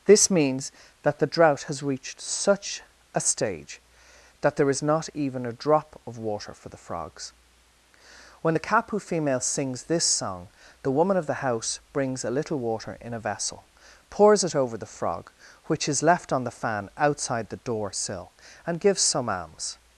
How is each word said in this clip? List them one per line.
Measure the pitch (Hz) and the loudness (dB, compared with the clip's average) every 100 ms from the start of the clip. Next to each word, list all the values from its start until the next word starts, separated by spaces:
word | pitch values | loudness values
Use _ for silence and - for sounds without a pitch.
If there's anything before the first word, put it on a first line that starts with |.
This | - 208 - | 8 8 8
means | 185 143 131 - - - _ | 4 2 0 -6 -14 -20 _
that | 147 - | -2 0
the | 143 | -2
drought | 160 160 139 | 6 6 6
has | - 135 | -4 -6
reached | 143 131 - - | -4 -6 -8 -14
such | - - - 196 - - - _ _ | -8 -2 2 2 -2 -12 -14 _ _
a | - | -2
stage | - - 120 82 71 - _ _ - - - _ | -2 0 -2 -4 -12 -18 _ _ -20 -20 -20 _
that | 147 | -2
there | - 139 | 2 2
is | 135 | 2
not | 151 160 - | 0 0 -2
even | 147 139 127 | -6 -6 -4
a | 123 | -8
drop | 117 147 151 - - - | -6 2 2 0 -18 -16
of | 120 | -8
water | 110 104 - | -6 -6 -10
for | - - | -16 -18
the | 95 | -18
frogs. | - 85 80 - - _ _ _ _ _ _ _ - - - - | -10 -10 -10 -12 -18 _ _ _ _ _ _ _ -20 -20 -20 -4
When | 165 | 0
the | 160 | 0
Kapu | - 214 - 208 | 2 0 2 -6
female | - 170 151 127 | -2 -2 0 0
sings | - - 135 123 | 0 -2 -4 -6
this | - 165 | -2 0
song, | - - 117 90 90 _ - - | 2 0 -2 -10 -14 _ -20 -6
the | 135 | 0
woman | 135 185 190 | 2 4 2
of | 147 | 0
the | 123 | -2
house | 135 117 - - _ | -2 -2 -4 -8 _
brings | 147 135 131 | -4 -2 -4
a | 110 | -2
little | 131 156 151 | -2 -2 -4
water | 117 110 - - | -2 -4 -6 -12
in | 113 | -10
a | 117 | -6
vessel, | 107 98 - - _ _ - - _ | -4 -4 -6 -8 _ _ -20 -20 _
pours | - 208 208 | 6 8 8
it | 180 | 4
over | 147 127 110 | 0 0 -2
the | 107 | -10
frog, | - 104 87 - _ - - | -4 -4 -4 -10 _ -20 -20
which | - 156 - | -4 -2 -2
is | 139 | 2
left | 151 175 - | 2 2 0
on | 139 | -4
the | 120 | -4
fan | - 127 104 95 - | -6 -4 -4 -8 -2
outside | 147 143 - 120 107 | 0 0 -4 -4 -6
the | 101 | -8
door | - 110 101 | -6 -4 -4
sill, | - - 95 92 _ - - | -6 -8 -8 -12 _ -20 -12
and | - 170 | -8 0
gives | 202 190 | 2 2
some | - 156 120 | 0 0 -2
alms. | 92 80 80 - - _ | -4 -6 -10 -12 -12 _